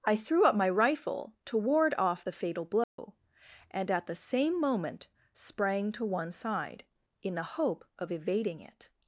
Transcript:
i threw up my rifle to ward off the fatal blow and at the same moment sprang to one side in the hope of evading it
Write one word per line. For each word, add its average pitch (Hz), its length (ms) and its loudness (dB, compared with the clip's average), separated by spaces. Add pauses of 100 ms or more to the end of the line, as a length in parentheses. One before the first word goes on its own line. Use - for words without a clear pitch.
i 214 120 4
threw 330 300 2
up 247 100 6
my 196 120 4
rifle 220 680 0 (100)
to - 120 -2
ward 294 380 2
off 175 300 0
the 185 80 -4
fatal 170 340 -4
blow - 500 -4 (540)
and 190 220 -4
at 175 160 0
the - 80 -6
same 311 460 0
moment 233 480 -2 (240)
sprang 202 600 -2
to 233 120 -4
one 175 260 -2
side 175 540 -6 (360)
in 190 140 -4
the 165 220 -6
hope 247 280 0 (140)
of 175 140 -4
evading 175 480 -2
it - 300 -20 (160)